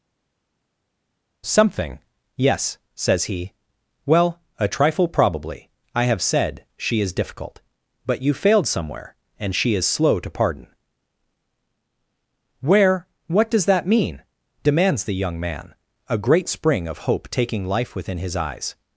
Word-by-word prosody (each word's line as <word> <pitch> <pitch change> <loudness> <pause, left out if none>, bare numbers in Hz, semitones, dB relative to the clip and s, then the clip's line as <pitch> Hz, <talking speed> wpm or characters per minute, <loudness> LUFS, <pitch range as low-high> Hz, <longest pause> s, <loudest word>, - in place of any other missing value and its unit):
"Something, 90 - +2 0.4
yes," - - +1 0.2
says - - +1
he. 90 +1 -6 0.5
"Well, 170 +2 +4 0.2
a 105 - +2
trifle, 155 - +2
probably. 80 - -1 0.2
I 120 0 +1
have 115 -8 +1
said - - 0
she 110 -2 -1
is 95 -3 -1
difficult. - - -6 0.5
But - - -2
you 145 +1 +3
failed 200 +6 +3
somewhere, 80 -3 -5 0.2
and 100 -2 -3
she 115 +3 +2
is 90 - 0
slow - - +3
to - - -9
pardon - - -2 1.9
where! 185 +3 +4 0.2
What 215 +7 +2
does 220 -7 +2
that 185 -2 +3
mean?" 220 -3 +1 0.4
demands 145 - +3
the 100 -2 -4
young 90 -3 -3
man, 85 -4 -7 0.3
a - - 0
great 150 - +3
spring 135 - 0
of 80 - -7
hope - - -2
taking 115 -6 -2
life 115 +3 -2
within 90 -1 -6
his 90 +1 -5
eyes. 80 -3 -5
120 Hz, 135 wpm, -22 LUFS, -, 1.9 s, Well